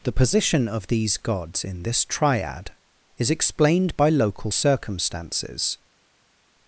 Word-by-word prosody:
The 125 - -4
position 140 - +2
of 110 -3 -8
these 110 -4 +1
gods 90 -7 -3
in 90 -2 -11
this 115 +4 +3
triad - - -4 0.5
is 120 - +3
explained 160 +3 +2
by 145 +1 +2
local 110 -7 -2
circumstances. 100 - 0
115 Hz, 115 wpm, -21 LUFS, 100-150 Hz, 0.5 s, this